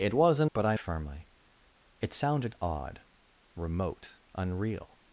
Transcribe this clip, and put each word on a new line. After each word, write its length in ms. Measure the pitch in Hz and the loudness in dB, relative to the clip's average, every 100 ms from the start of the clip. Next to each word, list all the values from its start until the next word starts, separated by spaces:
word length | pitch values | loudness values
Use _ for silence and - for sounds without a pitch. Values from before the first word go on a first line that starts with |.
It 140 | 101 | 2
was 240 | 120 170 147 | 4 6 6
an; 100 | 156 | 2
but 100 | - | 4
I 140 | 107 107 | 2 2
firmly. 500 | - 80 73 71 - _ _ _ _ _ _ _ | -2 -4 -4 -10 -16 _ _ _ _ _ _ _
It 140 | - | -2
sounded 420 | - 143 147 120 - | 0 2 0 -2 -2
odd, 400 | 90 76 67 - - _ _ _ _ | -4 -2 -6 -12 -20 _ _ _ _
remote, 640 | - 82 85 90 - - - _ | -6 -2 0 -2 -4 -14 -20 _
unreal. 640 | - 92 90 110 104 - - _ | -6 -4 -2 -2 -4 -10 -20 _